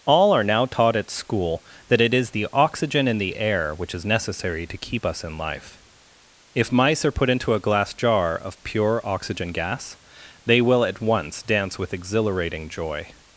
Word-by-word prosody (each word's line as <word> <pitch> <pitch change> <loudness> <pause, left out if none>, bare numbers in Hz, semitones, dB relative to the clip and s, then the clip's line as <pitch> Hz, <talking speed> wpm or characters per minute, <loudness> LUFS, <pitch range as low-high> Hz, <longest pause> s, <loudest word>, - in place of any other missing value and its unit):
All 185 +8 +7
are 195 - +5
now 110 +4 +3
taught 115 -2 +2
at 105 - -2
school 85 -7 -3 0.3
that 120 -1 +5
it 115 0 +5
is 125 -2 +2
the 105 0 -3
oxygen 145 0 +2
in 115 -3 +1
the 95 -4 -2
air 100 -9 0
which 85 +3 -8
is 90 +2 -8
necessary 95 -6 -1
to - - -11
keep - - -5
us - - -3
in 80 -2 -10
life. 80 -2 -8 0.7
If 115 +1 0
mice 135 +6 +4
are 150 - +3
put 135 -2 +1
into 125 -2 +1
a 105 - +1
glass 100 0 +1
jar 95 -9 +1
of - - -10
pure 110 +1 0
oxygen 95 -2 -5
gas, - - -5 0.5
they 120 +1 +6
will 120 0 +4
at - - -6
once 110 -9 -1
dance 100 -4 0
with 95 0 -6
exhilarating 95 -5 -2
joy. 80 -2 -7
110 Hz, 190 wpm, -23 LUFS, 90-120 Hz, 0.7 s, All